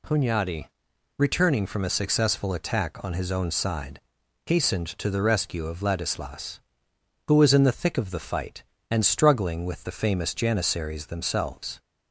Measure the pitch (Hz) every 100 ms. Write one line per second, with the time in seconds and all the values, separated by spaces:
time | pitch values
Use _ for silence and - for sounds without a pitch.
0 | - 151 127 113 90 80 - _ _ _
1 | _ - 139 - 180 127 95 107 92 -
2 | 98 - 110 - 98 87 - 110 82 -
3 | 92 87 90 92 87 - 98 80 71 69
4 | _ _ _ _ - 165 - 92 85 -
5 | 104 98 107 107 - 87 80 87 101 92
6 | 87 - 69 - - - _ _ _ _
7 | _ _ - 151 147 139 135 - - -
8 | 98 85 - 78 - - _ _ _ 113
9 | 107 - 151 123 92 82 87 87 - -
10 | 110 92 82 - 117 107 - 85 78 78
11 | 78 85 - 107 76 69 - - _ _
12 | _